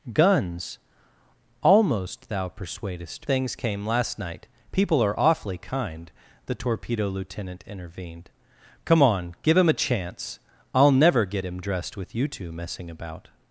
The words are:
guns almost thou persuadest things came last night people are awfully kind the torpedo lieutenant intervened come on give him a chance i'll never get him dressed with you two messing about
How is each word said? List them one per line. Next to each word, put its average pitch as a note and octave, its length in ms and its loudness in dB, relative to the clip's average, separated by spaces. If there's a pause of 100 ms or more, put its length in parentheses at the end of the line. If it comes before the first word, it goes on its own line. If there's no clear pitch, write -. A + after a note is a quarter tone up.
(100)
guns A2 680 2 (800)
almost D3+ 640 2
thou F#2+ 220 -2
persuadest - 800 -8
things C3 300 -2
came G#2 320 -4
last A#2 320 -2
night F2 300 -8 (240)
people F3 280 2
are G#2 180 2
awfully A2+ 400 0
kind E2+ 520 -6 (380)
the B2 80 -2
torpedo A2 520 -2
lieutenant F#2+ 600 -6
intervened F2 640 -10 (520)
come E3 160 4
on F#2 440 2
give D#3+ 140 4
him F3 120 6
a D3 40 4
chance - 680 -4 (340)
i'll C#3 160 6
never C3+ 340 6
get F#2 220 -2
him F2+ 140 -4
dressed F2+ 360 -4
with G2 200 -8
you C3 120 0
two F2+ 240 -8
messing E2+ 380 -8
about E2 400 -10 (220)